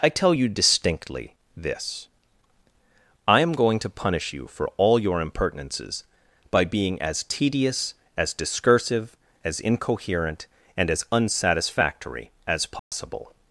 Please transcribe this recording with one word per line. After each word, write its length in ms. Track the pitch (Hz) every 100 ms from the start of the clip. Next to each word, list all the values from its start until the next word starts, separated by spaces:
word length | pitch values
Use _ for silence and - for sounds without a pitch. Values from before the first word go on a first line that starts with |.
I 60 | 156
tell 240 | - 185
you 160 | 156 123
distinctly 840 | 98 - - 90 78 - 65 57 _ _ -
this 500 | 82 - - - - _ _ _ _ _ _ _ _ _ _ _ -
I 140 | 110
am 100 | 170
going 300 | 147 117 110
to 100 | -
punish 420 | - 101 85 -
you 160 | 71 64
for 220 | - 78 -
all 220 | 101 120
your 220 | 101 87
impertinences 840 | 80 - 92 71 69 - 55 - _ _ _ _ _
by 140 | 98
being 360 | 90 104 95 92
as 220 | 78 80
tedious, 720 | - - 143 139 131 127 - - _
as 200 | - 82
discursive, 800 | - 82 - - 120 - 117 110 _ _ _
as 160 | 85 82
incoherent 840 | - 120 - 113 - 87 80 80 - _ _ -
and 140 | 85
as 120 | 80 -
unsatisfactory 1160 | 117 110 - 92 82 - - 76 - - 60 - _ -
as 200 | 78 -
possible. 640 | - _ - - - - _ _